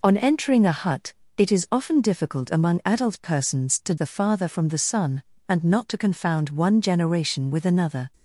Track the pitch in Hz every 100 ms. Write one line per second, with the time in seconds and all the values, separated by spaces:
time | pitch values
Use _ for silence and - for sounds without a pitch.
0 | 202 202 254 302 - 247 196 151 180 135
1 | - _ - - 196 190 - 247 - 311
2 | 220 185 156 139 127 160 170 175 185 226
3 | 247 - - 151 131 135 131 - - 165
4 | 151 - 202 208 175 - 160 156 - 226
5 | 156 135 _ _ - 180 165 208 240 202
6 | 208 180 175 160 147 147 180 220 202 175
7 | 165 170 151 - 135 160 185 180 165 135
8 | 131 _